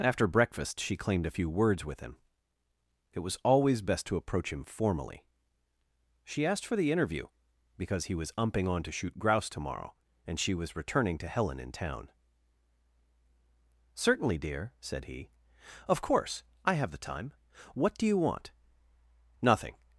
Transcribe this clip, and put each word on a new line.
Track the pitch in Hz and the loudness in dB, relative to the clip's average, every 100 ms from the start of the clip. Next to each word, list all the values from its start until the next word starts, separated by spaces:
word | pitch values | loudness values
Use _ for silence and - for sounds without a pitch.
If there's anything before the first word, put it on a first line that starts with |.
After | 127 120 | 2 4
breakfast | 104 101 117 - 73 - | 4 6 4 2 -6 -6
she | - 95 | -4 -2
claimed | - 92 80 | 0 0 0
a | |
few | - 82 | -2 -2
words | 85 110 92 | 4 4 4
with | 73 69 | -2 -8
him. | 60 64 _ _ _ _ _ _ _ _ _ | -12 -14 _ _ _ _ _ _ _ _ _
It | - | -6
was | 87 - | -6 -2
always | 120 135 139 120 | 4 6 6 2
best | 95 90 - | 0 -2 0
to | 90 | -4
approach | - 95 - | 0 -2 -2
him | 71 | -8
formally. | 69 - 110 80 62 50 _ _ _ _ _ _ _ _ _ _ | -10 0 2 2 -4 -12 _ _ _ _ _ _ _ _ _ _
She | - - | -8 -2
asked | 151 202 | 0 -2
for | - 220 | -2 0
the | 151 | 2
interview, | 170 120 78 - _ _ _ _ - | 4 2 0 -6 _ _ _ _ -10
because | 90 95 | -2 -2
he | - | 0
was | 87 80 - | -4 -2 -2
umping | 113 107 92 | 0 2 2
on | 90 | 0
to | 82 | -2
shoot | - 90 - | -6 -8 -2
grouse | 107 107 - | 2 2 0
tomorrow, | - 71 52 50 _ _ _ | -8 -6 -8 -10 _ _ _
and | - 85 | -8 -4
she | - | -2
was | 90 82 - | -2 -2 -6
returning | - 143 107 80 | -2 0 2 -2
to | 85 | -4
Helen | - 98 65 | -2 -2 -4
in | 64 | -10
town. | - 85 62 - _ _ _ _ _ _ _ _ _ _ _ _ _ _ _ _ _ _ | -8 -8 -8 -12 _ _ _ _ _ _ _ _ _ _ _ _ _ _ _ _ _ _
"Certainly, | - 233 254 135 80 | 0 2 4 2 0
dear," | 76 71 107 _ | -2 -6 -8 _
said | - 67 | -8 -8
he. | 67 65 - _ _ _ - - - | -8 -12 -14 _ _ _ -20 -16 0
"Of | 185 | 0
course, | - 277 - - _ _ | 4 2 2 -12 _ _
I | - | -2
have | 170 143 | 0 -2
the | 143 | -6
time. | - 139 123 _ _ - - | -8 -8 -10 _ _ -20 -12
What | - 185 - | -2 -2 2
do | |
you | 220 196 | 0 2
want?" | 156 - - _ _ _ _ _ _ _ _ _ | 2 -2 -10 _ _ _ _ _ _ _ _ _
"Nothing." | 123 107 - - _ | 4 4 2 -14 _